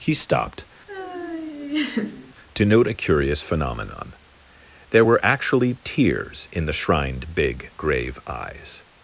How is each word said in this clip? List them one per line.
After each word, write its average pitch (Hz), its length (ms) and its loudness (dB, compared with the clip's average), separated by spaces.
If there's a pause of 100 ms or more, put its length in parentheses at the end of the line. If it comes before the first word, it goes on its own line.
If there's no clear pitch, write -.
He 156 140 0
stopped, - 500 0 (1900)
to 107 100 4
note 107 220 6
a 117 80 -4
curious 73 480 0
phenomenon. 57 720 -6 (760)
There 113 160 8
were 113 180 6
actually 127 640 2
tears - 720 0
in 82 140 -2
the 76 60 -2
shrined 71 640 0
big 64 420 -2
grave 62 520 -2
eyes. - 560 -12 (200)